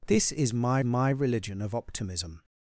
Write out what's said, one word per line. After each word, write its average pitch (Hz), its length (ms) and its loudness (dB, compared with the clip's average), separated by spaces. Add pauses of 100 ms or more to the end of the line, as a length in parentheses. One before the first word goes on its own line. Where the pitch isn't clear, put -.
This 208 240 4
is 135 200 0
my 120 300 2
my 123 280 2
religion 117 520 0
of 104 140 -4
optimism. 87 720 -6 (200)